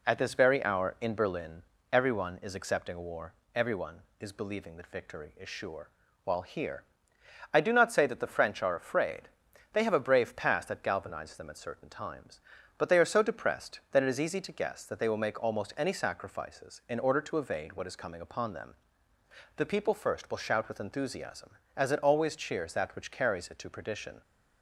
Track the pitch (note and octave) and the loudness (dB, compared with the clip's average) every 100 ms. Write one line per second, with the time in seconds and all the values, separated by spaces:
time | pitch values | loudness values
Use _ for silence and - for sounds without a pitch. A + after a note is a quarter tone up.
0 | - A#2 B2 - B2+ C3+ - F#2+ F#2 - | 2 2 0 6 6 6 2 0 0 -2
1 | A#2 G#2 G#2 F2 D#2+ E2 - _ _ B2+ | -4 0 0 0 -8 -12 -18 _ _ 4
2 | C3 G#2+ F2+ F#2 G2+ F#2 - F#2 - F2 | 4 0 -4 -6 -8 -8 -2 -2 -2 -8
3 | F2 E2 E2 _ _ A#2 A#2+ G2+ D#2+ E2+ | -8 -10 -12 _ _ -2 0 -2 -6 -10
4 | - _ G#2 - G2+ G2+ E2+ E2 - F#2 | -20 _ -12 -8 -6 -6 -8 -16 -10 -10
5 | - E2 D2+ - F#2+ - G2 D#2 D2 _ | -10 -12 -14 -14 -12 -10 -10 -10 -14 _
6 | _ _ - F2 F2 - G#2+ C2+ _ _ | _ _ -2 -2 -2 -6 -6 -6 _ _
7 | _ _ - - - D#3 E3+ A#3+ A#3+ - | _ _ -20 -20 4 4 6 6 6 6
8 | C#3+ A#2 A#2+ - A#2+ G2+ F#2+ E2+ - F#3 | 4 2 -2 4 2 4 -2 -2 -2 0
9 | F#2+ - - _ _ - _ G#3+ A3+ E3 | 0 -4 -14 _ _ -20 _ 0 4 2
10 | B2+ C3 A2+ - D3 F#2 - G#2 - G2 | 6 6 6 2 2 2 0 -4 0 0
11 | F2+ D#2+ D#2 - D#2+ D2 - C2+ D2 - | 0 -10 -10 -12 -14 -10 -12 -12 -14 -10
12 | G2+ C2+ - - - - - _ - F3 | -10 -10 -16 -20 -20 -20 -20 _ 4 6
13 | D#3+ G#3 A3 - - C2 - - _ C#3 | 6 4 2 0 -2 -2 -10 -18 _ 4
14 | C3 B2+ D#3+ F#3+ F#3 D#3 D2 - - G#2+ | 4 0 -2 -4 -8 -6 -6 -6 -10 -2
15 | A2+ G#2+ G#2+ - A2+ G#2+ G2+ - E3 F#3+ | 0 2 -2 0 -2 -2 -4 -2 -4 0
16 | G#2 F2 G2 - - - - - - A#2 | -4 -4 -8 -8 -10 -12 -20 -20 -8 -2
17 | C3 C#3 D3+ D#3+ C3 D#2+ D#2 - F#2 - | 0 0 0 -6 -4 -6 -6 -10 -10 -8
18 | F2+ E2+ E2+ - A#2 D#2 A#1 - _ _ | -12 -12 -8 -4 -4 -6 -12 -18 _ _
19 | _ _ _ - - - D3 G#3 G#3+ G#3 | _ _ _ -20 -20 -6 -2 0 0 0
20 | A#2+ D#2+ - A2 - A2 - - G2+ C#3 | 0 -2 -4 -8 2 2 2 -8 -6 -4
21 | C3 F#2 - - - - _ - C3+ D3 | -4 -6 -10 -14 -20 -20 _ -2 0 4
22 | C#3+ D3+ D#3+ D3+ - A2 E2 G#2 F#2+ - | 4 4 2 -2 -4 -4 -2 -2 -2 -4
23 | - - B2+ F#2 - - - - G2+ G#2 | -12 0 0 0 -4 -12 -12 -8 -6 -6
24 | - - _ _ _ _ | -8 -14 _ _ _ _